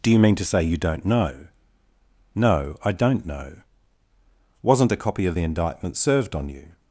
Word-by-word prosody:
"Do 115 - +3
you 115 - +7
mean 105 -2 +6
to 100 - -5
say 85 - +1
you 80 +1 0
don't 80 -1 -4
know?" 95 - -1 0.9
"No, 90 -10 +1
I 100 - +1
don't 120 +1 0
know." 70 -3 -11 1.0
"Wasn't 130 -2 +4
a - - +2
copy 105 -3 -3
of 90 - -2
the 90 - -2
indictment 85 +2 -4
served 140 - +1
on 70 -2 -6
you?" 70 +5 -18
90 Hz, 185 wpm, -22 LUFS, 80-115 Hz, 1.0 s, you